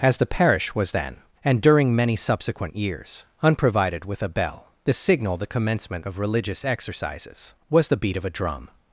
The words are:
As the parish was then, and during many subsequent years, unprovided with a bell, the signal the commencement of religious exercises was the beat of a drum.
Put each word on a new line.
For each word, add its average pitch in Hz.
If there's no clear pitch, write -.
As 127
the 123
parish -
was 104
then, 69
and 131
during 143
many 117
subsequent 101
years, -
unprovided 101
with 98
a 95
bell, 82
the -
signal 110
the 98
commencement 110
of 95
religious 104
exercises -
was 156
the 123
beat 95
of 87
a 92
drum. 73